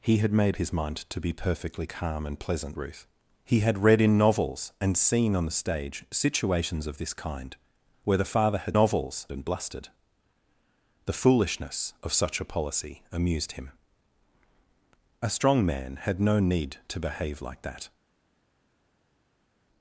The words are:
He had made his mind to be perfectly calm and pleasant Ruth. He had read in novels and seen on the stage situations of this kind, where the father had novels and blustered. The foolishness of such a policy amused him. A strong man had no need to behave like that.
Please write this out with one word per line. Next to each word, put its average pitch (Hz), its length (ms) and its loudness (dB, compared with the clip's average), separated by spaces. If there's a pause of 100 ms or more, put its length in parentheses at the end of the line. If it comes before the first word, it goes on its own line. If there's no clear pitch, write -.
He 110 160 4
had 104 160 2
made 104 240 4
his 85 140 -2
mind 76 260 -2 (120)
to - 100 -8
be 85 140 -2
perfectly 85 540 -4
calm 78 420 -6
and 73 140 -8
pleasant 78 360 -6
Ruth. 71 300 -10 (400)
He 117 140 4
had 104 220 0
read 110 180 8
in 107 180 6
novels 101 600 2
and 98 160 2
seen 117 400 2
on 87 120 0
the 78 120 -4
stage 73 520 -6
situations 87 760 -2
of 76 120 -8
this - 160 -6
kind, 67 420 -10 (480)
where 98 140 4
the 92 80 2
father 107 320 2
had 87 180 -2
novels 107 580 2
and 69 120 -8
blustered. 85 440 -6 (1160)
The - 60 -4
foolishness - 840 2 (100)
of 82 100 -4
such - 260 -2
a - 40 -6
policy 73 680 -6
amused 85 420 0
him. 67 200 -14 (1500)
A 110 100 -2
strong 135 360 4
man 67 300 -2
had 92 240 -4
no 107 180 4
need 90 380 2 (120)
to - 120 -8
behave 76 420 -6
like 64 200 -12
that. - 280 -12 (1900)